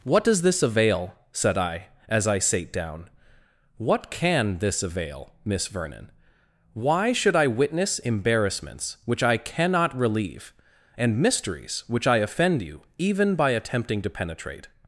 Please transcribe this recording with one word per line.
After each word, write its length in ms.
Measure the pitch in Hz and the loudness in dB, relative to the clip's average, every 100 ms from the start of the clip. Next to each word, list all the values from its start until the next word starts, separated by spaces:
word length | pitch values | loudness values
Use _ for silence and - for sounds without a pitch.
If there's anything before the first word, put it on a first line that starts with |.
"What 200 | 127 190 | 2 2
does 180 | 226 202 | 4 4
this 220 | 180 175 | 2 2
avail?" 520 | 131 110 110 90 90 - _ | 2 4 4 2 -2 -12 _
said 260 | - 110 95 | 0 2 2
I, 300 | 90 85 - - - | -2 -4 -12 -20 -2
as 180 | 110 104 | 0 2
I 120 | 101 | 0
sate 340 | - 98 85 | 0 -2 -4
down. 360 | 92 82 78 87 - - - _ _ _ - | -6 -6 -10 -16 -20 -20 -20 _ _ _ -6
"What 320 | 113 233 - | 0 0 -2
can 480 | - 170 165 107 87 | -2 0 2 0 0
this 240 | 104 - | -2 -2
avail, 540 | 95 90 78 69 - _ | -4 -4 -6 -10 -18 _
Miss 220 | 104 98 - | -4 -4 -4
Vernon? 440 | 98 78 55 - _ _ _ _ _ _ | -6 -8 -12 -18 _ _ _ _ _ _
Why 400 | 113 127 165 226 | -4 0 2 2
should 220 | 240 208 | 2 4
I 100 | 170 143 | 4 2
witness 520 | 113 143 165 196 - | 2 0 2 -2 -2
embarrassments 1000 | 120 110 104 113 101 - - - - - | -2 0 2 2 2 -2 -10 -10 -10 -8
which 160 | - 120 | -4 0
I 160 | 123 113 | 2 0
cannot 580 | - - 175 180 170 | -2 -2 0 2 0
relieve, 580 | 127 120 107 95 - - _ _ _ _ - | 0 0 0 -4 -8 -20 _ _ _ _ -2
and 220 | 120 110 | 0 2
mysteries 640 | 214 - - 78 53 - - | 2 2 -4 -8 -8 -12 -4
which 200 | 117 135 | 0 2
I 120 | 120 | 2
offend 440 | 104 - 175 156 | 2 2 2 2
you 200 | 80 76 _ - | -4 -12 _ -4
even 380 | 185 196 202 | -2 2 2
by 160 | 180 139 | 2 2
attempting 500 | 113 - 123 110 104 | 0 -2 -4 -2 -2
to 60 | 98 | -4
penetrate? 600 | - 87 82 69 73 - _ | -6 -8 -8 -12 -14 -18 _